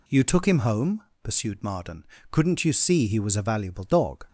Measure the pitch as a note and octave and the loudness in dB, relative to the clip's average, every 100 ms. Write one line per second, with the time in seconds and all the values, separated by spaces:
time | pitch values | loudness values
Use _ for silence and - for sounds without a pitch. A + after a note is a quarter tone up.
0 | _ C#3 B2+ F3+ F#3 E3+ A2+ G#2+ D#3 G#3+ | _ 2 4 2 4 2 2 0 -2 -4
1 | _ _ - - A2+ G2 G#2 F#2 F2 E2 | _ _ -8 -6 -6 -6 -8 -8 -10 -14
2 | - - - - D#3+ F3 D#3+ C#3 - F3 | -18 -20 -4 0 2 0 -2 -2 0 2
3 | G#2+ A2 G#2 G2+ G2+ A2 F#2+ F2+ F#2 E3+ | 2 0 0 -2 -2 -4 -6 -10 0 0
4 | F#2+ C2+ - | 0 -8 -18